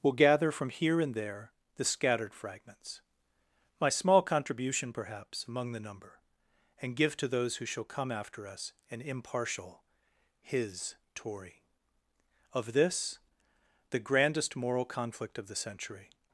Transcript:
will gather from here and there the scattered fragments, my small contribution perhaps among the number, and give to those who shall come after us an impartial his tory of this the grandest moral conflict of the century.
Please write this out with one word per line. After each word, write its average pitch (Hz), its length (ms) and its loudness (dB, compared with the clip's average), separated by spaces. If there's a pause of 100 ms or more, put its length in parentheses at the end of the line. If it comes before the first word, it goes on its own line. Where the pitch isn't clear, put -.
will 143 100 6
gather 147 400 8
from 135 180 -4
here 165 300 2
and 147 140 0
there 104 380 -6 (240)
the 131 100 -2
scattered 117 480 2
fragments, - 680 -14 (800)
my 143 100 4
small 185 320 8
contribution 131 720 -2
perhaps 104 540 -10
among 120 240 -4
the 117 80 -8
number, 101 400 -14 (600)
and 123 140 -6
give 151 220 2
to 139 100 -2
those 123 300 0
who 120 80 -8
shall 113 180 -6
come 131 280 -4
after 104 360 -8
us - 260 -12 (160)
an 117 120 -10
impartial 120 840 -6 (580)
his 107 540 -4 (180)
tory 98 480 -12 (880)
of 117 200 -4
this 156 480 2 (720)
the 127 80 0
grandest 139 560 2
moral 123 280 0
conflict 120 540 -6
of 101 100 -8
the 101 80 -12
century. 98 540 -10 (240)